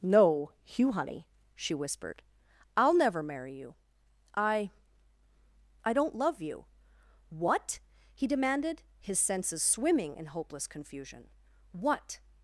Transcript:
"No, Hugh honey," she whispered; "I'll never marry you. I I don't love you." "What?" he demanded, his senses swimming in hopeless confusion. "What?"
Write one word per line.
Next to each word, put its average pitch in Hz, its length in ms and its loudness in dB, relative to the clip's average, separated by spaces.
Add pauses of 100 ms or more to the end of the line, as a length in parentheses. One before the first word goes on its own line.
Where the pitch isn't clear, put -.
"No, 175 500 4 (120)
Hugh 254 300 0
honey," 151 340 -6 (280)
she - 180 -6
whispered; 143 500 -6 (520)
"I'll 262 180 6
never 240 280 4
marry 135 320 -8
you. 135 220 -14 (600)
I 214 360 0 (1120)
I 226 100 0
don't 285 220 2
love 262 260 0
you." 143 240 -8 (640)
"What?" 170 500 -2 (360)
he 269 120 -2
demanded, 277 540 0 (180)
his 190 200 -4
senses 185 420 -2
swimming 226 540 0
in 156 120 -12
hopeless 147 400 -8
confusion. 139 600 -14 (420)
"What?" 226 480 -4 (240)